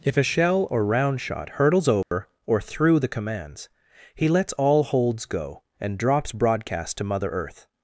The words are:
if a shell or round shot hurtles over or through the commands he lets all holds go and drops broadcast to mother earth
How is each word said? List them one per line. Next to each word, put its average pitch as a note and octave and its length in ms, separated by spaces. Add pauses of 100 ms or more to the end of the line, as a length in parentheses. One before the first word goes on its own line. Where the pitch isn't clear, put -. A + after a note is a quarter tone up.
if C#3 140
a C#3 60
shell F3 480
or A#2 120
round B2+ 380
shot - 280
hurtles D#3 380
over G2 400 (200)
or A2 120
through D#3+ 400
the B2+ 80
commands F#2+ 640 (460)
he D#3 120
lets F3 260
all C#3+ 300
holds A#2+ 420
go D2+ 360 (160)
and G2+ 200
drops C3+ 340
broadcast G#2+ 680
to G#2 60
mother G2 260
earth - 380 (160)